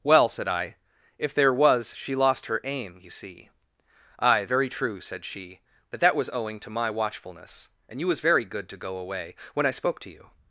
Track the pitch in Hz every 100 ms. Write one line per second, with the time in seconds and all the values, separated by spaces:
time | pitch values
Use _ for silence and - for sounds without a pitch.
0 | 143 156 117 - 98 87 90 - _ _
1 | _ _ 151 - 139 127 147 123 117 -
2 | - 131 135 131 - 113 131 139 101 90
3 | 90 - 98 87 - _ _ _ _ _
4 | _ - 120 110 98 127 131 - 127 98
5 | - 92 - 98 90 92 _ _ _ 113
6 | 175 156 123 123 110 107 - 110 113 107
7 | 107 - 92 85 90 - - _ _ 120
8 | 180 156 156 160 101 104 92 95 92 95
9 | 92 95 85 - - - 143 - 180 -
10 | 101 78 - _ _